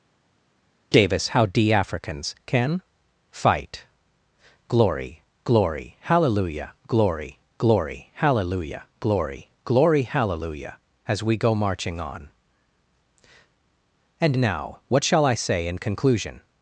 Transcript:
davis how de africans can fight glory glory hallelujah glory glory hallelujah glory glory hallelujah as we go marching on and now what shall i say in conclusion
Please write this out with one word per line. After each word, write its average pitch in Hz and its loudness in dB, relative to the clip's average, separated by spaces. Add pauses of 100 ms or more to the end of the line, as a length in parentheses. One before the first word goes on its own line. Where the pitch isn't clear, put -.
(920)
davis 98 4
how 117 2
de 107 2
africans 87 -4 (100)
can 143 -2 (480)
fight - -2 (840)
glory 78 0 (200)
glory 90 0
hallelujah 104 0 (140)
glory 85 0 (180)
glory 85 0
hallelujah 95 -2 (180)
glory 85 -2 (160)
glory 147 4
hallelujah 82 -4 (320)
as 110 -2
we 110 0
go 113 2
marching 95 -2
on 73 -10 (1900)
and 151 2
now 98 -2
what 131 2
shall 156 2
i 127 2
say 90 -2
in 87 -6
conclusion 101 -2 (180)